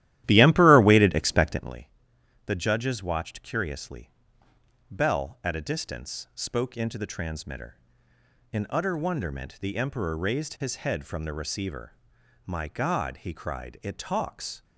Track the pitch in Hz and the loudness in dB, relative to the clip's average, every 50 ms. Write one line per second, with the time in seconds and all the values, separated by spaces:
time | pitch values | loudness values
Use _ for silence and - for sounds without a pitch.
0 | _ _ _ _ _ - 101 104 123 156 160 - 175 165 147 131 101 104 107 110 | _ _ _ _ _ 6 8 10 10 8 8 8 10 10 10 10 10 10 10 10
1 | 104 95 - 78 - - - 87 80 - - - - 64 64 58 57 _ _ _ | 8 6 4 0 -2 2 2 2 2 2 0 -8 -8 -8 -12 -12 -16 _ _ _
2 | _ _ _ _ _ _ _ _ _ - - 87 - 110 107 113 120 131 127 107 | _ _ _ _ _ _ _ _ _ -6 -6 -2 0 -2 -2 0 -2 -6 -6 -6
3 | 98 87 82 80 82 - - - - - - 117 98 76 71 67 - - 67 58 | -6 -4 -4 -4 -6 -8 -14 -20 -16 -8 -6 -6 -4 -6 -8 -10 -12 -16 -16 -18
4 | 58 _ _ _ _ _ _ _ _ _ _ _ _ _ _ _ _ _ 98 95 | -18 _ _ _ _ _ _ _ _ _ _ _ _ _ _ _ _ _ -4 -2
5 | 147 156 104 71 69 71 - _ - 87 80 80 76 - 151 165 - - - 60 | 0 0 0 -2 -4 -6 -12 _ -6 -6 -4 -4 -6 -6 -6 -6 -6 -10 -12 -12
6 | 65 - - - - _ _ - - - - 120 127 127 - 117 113 113 - 104 | -12 -12 -14 -14 -14 _ _ -12 -12 -6 -4 -4 -4 -4 -6 -6 -6 -6 -6 -8
7 | 104 - - - 85 80 78 78 - - 67 60 58 58 _ _ _ _ _ _ | -8 -8 -8 -8 -6 -6 -8 -8 -10 -12 -12 -12 -14 -16 _ _ _ _ _ _
8 | _ _ _ _ _ _ _ _ _ _ - 110 107 - - 156 180 196 180 151 | _ _ _ _ _ _ _ _ _ _ -6 -6 -4 -2 -4 -4 -4 -4 -4 -4
9 | 151 180 180 147 92 78 69 67 65 - - - - 98 82 101 127 143 - 131 | -4 -4 -4 -4 -6 -6 -8 -8 -12 -12 -12 -8 -8 -6 -4 -4 -6 -6 -4 -4
10 | 98 82 80 80 90 98 120 143 156 - - _ 139 127 - - - 147 110 82 | -4 -4 -4 -2 -4 -4 -4 -4 -6 -10 -10 _ -8 -8 -8 -8 -6 -6 -6 -6
11 | 73 - - 80 78 80 73 78 76 - - 104 98 95 76 62 55 - _ _ | -6 -8 -8 -8 -6 -6 -6 -8 -8 -8 -6 -6 -6 -6 -8 -10 -14 -16 _ _
12 | _ _ _ _ _ _ _ _ _ - 90 82 78 76 _ - 127 160 180 139 | _ _ _ _ _ _ _ _ _ -8 -8 -8 -8 -8 _ -6 -4 -4 -4 -4
13 | 80 67 65 - - 92 80 - - 87 71 64 62 62 60 - - 101 98 - | -4 -6 -10 -10 -12 -12 -12 -8 -8 -8 -8 -8 -10 -14 -16 -12 -12 -10 -10 -10
14 | - - 185 220 - - _ - - - - - _ _ _ | -8 -6 -4 -4 -4 -6 _ -14 -14 -14 -14 -16 _ _ _